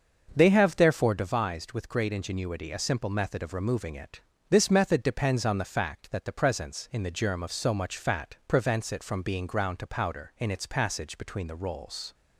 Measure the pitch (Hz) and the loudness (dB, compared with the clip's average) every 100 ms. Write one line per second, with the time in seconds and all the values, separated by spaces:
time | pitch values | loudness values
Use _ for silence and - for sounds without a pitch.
0 | _ _ - 135 180 208 196 - 165 - | _ _ -8 6 8 8 6 8 6 6
1 | 120 101 95 120 101 82 - 117 - 123 | 2 2 -2 0 -2 -4 -6 -8 -4 -2
2 | 107 101 95 92 90 85 78 82 - 131 | 0 -2 -4 -4 -4 -6 -8 -6 -2 -2
3 | 104 104 95 90 80 92 104 123 82 71 | 0 -2 -2 -4 -6 -4 -2 -2 -4 -10
4 | - - _ _ _ 202 - 196 190 156 | -14 -20 _ _ _ 4 6 4 4 2
5 | 131 - 139 127 113 98 90 - 85 - | 2 0 0 2 0 0 -2 -2 -4 -8
6 | - 98 - - 139 117 73 - - 117 | -8 -6 -6 0 0 0 -6 -10 -8 -4
7 | 92 82 110 87 87 - 127 104 92 - | -4 -2 -2 -2 -6 -2 -2 0 -4 -4
8 | - 87 - - - 139 127 113 - 104 | -4 -4 -6 -18 0 0 2 -2 -4 -10
9 | - 98 92 92 90 107 98 92 - - | -6 -4 -2 -4 -2 -2 -2 -4 -8 -4
10 | 95 71 - _ 117 95 - 139 110 - | -4 -4 -14 _ -4 -4 -4 -4 -2 -4
11 | 78 - - 104 82 80 92 73 64 - | -10 -10 -10 -8 -8 -6 -6 -6 -10 -12
12 | - _ _ | -14 _ _